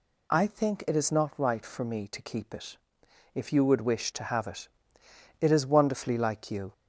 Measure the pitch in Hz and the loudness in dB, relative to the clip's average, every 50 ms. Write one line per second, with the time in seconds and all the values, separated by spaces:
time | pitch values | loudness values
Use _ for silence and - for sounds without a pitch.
0 | _ _ _ _ _ _ 156 160 196 214 - - 220 214 208 - - - 156 151 | _ _ _ _ _ _ 2 2 2 0 0 -2 -2 -2 -2 -2 -4 0 0 0
1 | 143 - 156 156 156 143 - - 143 123 117 110 - - - - 127 117 113 107 | 0 2 2 0 0 0 -2 -2 -2 0 0 -2 -6 -12 -8 -6 -6 -4 -4 -6
2 | 101 98 - - - - - 113 107 _ - - - - - _ _ _ _ _ | -6 -8 -12 -14 -12 -8 -8 -8 -8 _ -14 -14 -14 -14 -16 _ _ _ _ _
3 | _ _ _ - _ _ _ - 117 - 147 143 135 135 135 120 110 123 117 110 | _ _ _ -20 _ _ _ -8 -6 0 2 2 4 4 4 4 4 0 0 0
4 | - - - - - - 123 113 104 101 87 - - _ _ _ _ _ _ _ | -2 -8 -8 -8 -6 -2 -2 -2 -2 -4 -10 -12 -16 _ _ _ _ _ _ _
5 | _ - - - - - _ _ 165 151 156 151 135 131 147 151 143 139 127 - | _ -20 -20 -20 -20 -20 _ _ 4 4 4 4 4 6 6 6 6 6 0 -2
6 | - 131 120 117 117 113 107 - - - 110 101 98 92 - _ _ | -2 -2 0 0 0 -2 -2 -4 -8 -8 -6 -6 -6 -10 -12 _ _